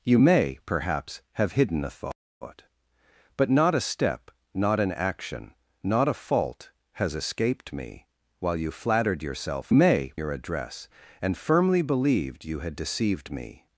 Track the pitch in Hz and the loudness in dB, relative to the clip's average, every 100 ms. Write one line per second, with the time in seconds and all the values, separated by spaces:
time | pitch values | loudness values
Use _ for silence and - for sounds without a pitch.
0 | - 120 143 175 73 67 - 82 82 76 | 6 6 8 6 2 -4 -4 -2 0 -4
1 | - - _ - 101 135 123 80 69 - | -4 -18 _ -2 0 2 2 0 -4 -8
2 | - - _ _ - - _ _ _ _ | -10 -12 _ _ -18 -18 _ _ _ _
3 | _ _ _ - 135 135 165 156 - - | _ _ _ -2 2 4 4 2 -4 -2
4 | 117 65 - _ _ 95 101 107 98 82 | -2 -2 -12 _ _ -2 0 2 0 0
5 | 92 - - 62 50 _ _ _ 95 110 | -4 -4 -10 -10 -12 _ _ _ 0 2
6 | 143 - - 131 69 - - _ _ - | 0 -2 -2 0 0 -8 -20 _ _ -4
7 | 92 76 - - 117 131 - 71 58 50 | -4 -2 -8 -2 -2 -2 -8 -10 -10 -14
8 | _ _ _ _ 87 85 80 - 117 110 | _ _ _ _ -2 -2 -4 -4 0 2
9 | 107 85 76 67 - 69 - 131 180 98 | 2 -2 -6 -8 -6 -8 2 6 6 4
10 | 67 - 78 69 73 80 58 - - - | 0 -6 -6 -6 -6 -6 -6 -12 -18 -20
11 | - - 95 90 - 160 185 180 143 131 | -20 -6 -4 -4 2 2 4 2 0 0
12 | 139 117 67 65 80 76 82 76 80 - | 2 2 0 -8 -8 -6 -6 -6 -8 -2
13 | 107 90 - 69 57 50 _ | 0 0 -4 -8 -10 -14 _